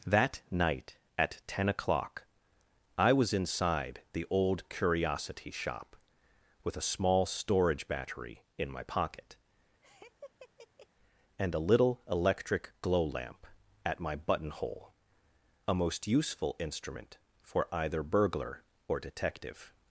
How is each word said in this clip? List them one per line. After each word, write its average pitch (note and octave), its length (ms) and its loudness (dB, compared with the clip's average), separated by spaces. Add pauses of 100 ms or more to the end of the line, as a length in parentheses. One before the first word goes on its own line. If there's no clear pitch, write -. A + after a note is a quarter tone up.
That G#2 440 4
night E2+ 460 0 (220)
at - 280 0
ten G2 220 -2
o'clock - 560 -2 (760)
I A2+ 140 6
was C3 220 4
inside E2 680 0 (140)
the E2+ 160 -4
old F#2+ 400 2
curiosity E2 800 -2
shop, - 440 -8 (720)
with - 140 -4
a - 140 -4
small F#2 340 4
storage F2+ 600 2
battery B1 560 -8 (160)
in D2 140 -4
my B1+ 120 -10
pocket, - 520 -4 (2000)
and F2+ 160 0
a D#2+ 140 0
little A#2+ 380 4
electric F2+ 640 0 (120)
glow F2+ 200 2
lamp B1+ 440 -6 (360)
at - 160 -4
my D#2 160 -4
buttonhole, D2+ 800 -4 (720)
a G2 60 2
most F2 340 0
useful A2 520 0
instrument - 580 -8 (240)
for - 320 0
either D#2+ 300 0
burglar D#2+ 600 0 (240)
or D2 120 0
detective. - 760 -6 (180)